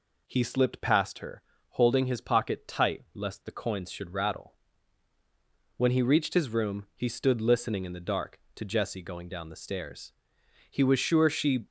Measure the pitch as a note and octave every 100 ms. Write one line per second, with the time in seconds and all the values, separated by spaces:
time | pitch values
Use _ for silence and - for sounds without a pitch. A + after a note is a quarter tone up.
0 | _ _ _ B2+ A#2 C3 B2+ - - G#2+
1 | F#2+ - D2 - _ _ _ - A#2+ C3
2 | C3 B2 - A#2 A2 A2 - - A2+ E2+
3 | - G2+ G2+ - - - A#2+ G2+ F2+ -
4 | F2+ F#2+ G2+ - - _ _ _ _ _
5 | _ _ _ _ _ _ _ - B2 B2+
6 | B2 D3+ D3+ F3+ C3+ A2+ G#2+ G2+ G2+ _
7 | B2 - C3+ A#2+ A2+ A#2+ - G2+ F#2 F2+
8 | F2 F#2+ - - _ - G#2 A2 G2+ G2
9 | F2 F2 F2 F2 E2 E2 - F#2+ D2+ D2
10 | - _ _ _ _ _ _ - C3 C3+
11 | - D#3+ D#3+ - D3 B2+ G#2